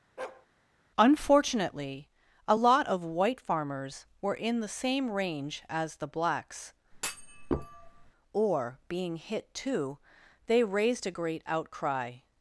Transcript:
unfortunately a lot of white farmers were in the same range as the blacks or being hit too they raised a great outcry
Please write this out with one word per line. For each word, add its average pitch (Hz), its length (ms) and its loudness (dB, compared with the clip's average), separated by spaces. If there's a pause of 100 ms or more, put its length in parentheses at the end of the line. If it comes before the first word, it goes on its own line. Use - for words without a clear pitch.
(960)
unfortunately 208 1080 4 (380)
a 214 80 4
lot 240 340 6
of 185 160 0
white 180 380 0
farmers 139 640 -4 (160)
were 196 140 0
in 233 260 -2
the 208 80 -6
same 262 400 -2
range 165 600 -4
as 160 260 -4
the 151 120 -8
blacks 160 680 -2 (1600)
or 156 560 0
being 175 300 -4
hit - 360 -8
too 151 440 -2 (480)
they 233 180 4
raised 214 420 0
a 190 60 -4
great 165 360 -4
outcry 139 680 -2 (240)